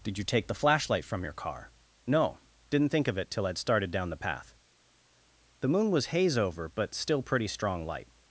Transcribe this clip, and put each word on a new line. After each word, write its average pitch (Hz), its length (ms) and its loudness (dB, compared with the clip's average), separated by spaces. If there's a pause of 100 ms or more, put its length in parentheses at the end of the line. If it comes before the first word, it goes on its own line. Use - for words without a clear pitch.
"Did 101 140 -4
you 104 60 -4
take - 240 0
the 113 60 -4
flashlight 143 520 2
from 90 180 -4
your 76 100 -6
car?" - 380 -10 (360)
"No, 135 320 0 (300)
didn't 143 200 4
think - 180 2
of 98 100 0
it 92 120 -4
till 104 160 -2
I'd 90 120 -2
started 101 340 2
down 90 180 -2
the 80 80 -6
path. - 380 -6 (1040)
The 131 80 0
moon 202 240 4
was 156 160 2
haze 170 300 2
over, 85 320 0
but - 260 -4
still 147 260 0
pretty 120 260 0
strong 92 380 -2
light." 78 220 -6 (240)